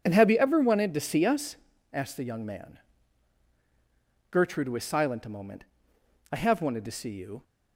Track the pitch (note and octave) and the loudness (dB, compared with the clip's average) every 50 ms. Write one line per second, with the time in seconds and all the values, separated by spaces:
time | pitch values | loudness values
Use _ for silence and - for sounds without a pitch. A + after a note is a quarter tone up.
0 | _ G3+ E3 G#3 A3+ G3 A3 A3+ C4+ C4+ D#4+ D#4+ C4+ A#3+ A3 G3+ G#3+ F#3+ D3 D3+ | _ 4 6 6 8 8 6 4 4 4 4 2 4 4 2 2 0 0 -2 -4
1 | - - - D3 E3+ A3 D4 C#4+ - - - - _ _ _ _ _ _ - C#3+ | -4 0 0 2 4 4 2 0 -2 -10 -12 -16 _ _ _ _ _ _ -8 -6
2 | C3+ - - - C3 A#2+ A2+ A2+ A2 G#2 G2+ F2 - - D#2 - _ _ _ _ | -6 -6 -8 -8 -8 -8 -8 -8 -8 -8 -10 -10 -12 -18 -20 -20 _ _ _ _
3 | _ _ _ _ _ _ _ _ _ _ _ _ _ _ _ _ _ _ _ _ | _ _ _ _ _ _ _ _ _ _ _ _ _ _ _ _ _ _ _ _
4 | _ _ _ _ _ _ - F3+ F3+ F3+ - D#3 C#3+ B2+ A#2+ A#2 - - - D3+ | _ _ _ _ _ _ 2 2 2 2 0 -4 -4 -2 -4 -4 -4 -2 0 0
5 | D#3 C#3 B2 A2+ - A2+ G#2 G2+ G2 G2 G2+ - - _ _ _ _ _ _ _ | 0 0 0 -4 -8 -10 -10 -10 -10 -12 -14 -16 -18 _ _ _ _ _ _ _
6 | _ _ _ _ _ _ - - D#3+ A#3 A3 - E3 C#3+ A#2 A2+ G2+ A2+ - - | _ _ _ _ _ _ -6 0 2 2 2 2 0 -4 -4 -4 -6 -8 -10 -10
7 | - A#2+ G2+ G2 F2+ G2+ G2+ B2 - _ _ _ _ _ _ | -10 -10 -10 -10 -12 -12 -12 -14 -16 _ _ _ _ _ _